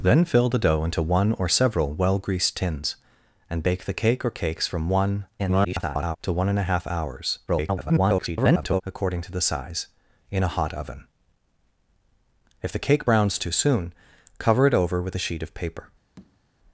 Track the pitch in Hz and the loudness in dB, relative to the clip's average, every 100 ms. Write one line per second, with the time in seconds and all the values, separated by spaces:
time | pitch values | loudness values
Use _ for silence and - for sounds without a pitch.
0 | 92 151 175 120 123 120 92 80 82 82 | 6 4 6 4 2 2 2 2 0 0
1 | 80 90 101 - 90 - 127 87 71 78 | 2 2 2 0 0 2 2 2 -2 2
2 | 92 95 - 92 - - 92 76 76 - | 2 2 0 -2 -2 -2 -4 -2 -6 -10
3 | _ _ _ _ _ 85 85 90 - 95 | _ _ _ _ _ -2 0 -2 -4 0
4 | 110 127 123 - 85 80 - 85 82 95 | 0 0 -4 -2 -4 -4 -4 -2 0 0
5 | 101 101 98 - 95 95 98 90 78 - | 0 -2 -6 -6 0 2 2 -2 -4 -4
6 | 85 80 - 87 95 101 90 90 - 85 | -4 -4 -2 0 0 0 0 -2 -2 -4
7 | 76 65 - - - 82 78 95 - 160 | -4 -6 -8 -8 -2 -2 0 -4 0 2
8 | 95 95 - 87 120 - - 92 - - | 4 2 -2 0 2 2 0 -2 -2 -4
9 | 95 87 85 92 - 71 62 82 - _ | -4 -4 -6 -4 -2 -4 -6 -10 -12 _
10 | _ _ _ 95 92 90 76 - 76 - | _ _ _ -2 0 -2 -4 -4 -10 -12
11 | - _ _ _ _ _ _ _ _ _ | -16 _ _ _ _ _ _ _ _ _
12 | _ _ _ _ _ _ - - - 143 | _ _ _ _ _ _ -6 -4 2 2
13 | - 113 104 - 87 - 147 120 85 - | 4 4 4 0 -4 0 2 0 -2 -12
14 | _ _ _ _ - 110 135 117 90 90 | _ _ _ _ 2 4 4 4 2 0
15 | 90 90 - 82 78 - 85 - - _ | -2 -4 -4 -6 -8 -6 -8 -8 -18 _
16 | _ - - _ _ _ _ | _ -20 -20 _ _ _ _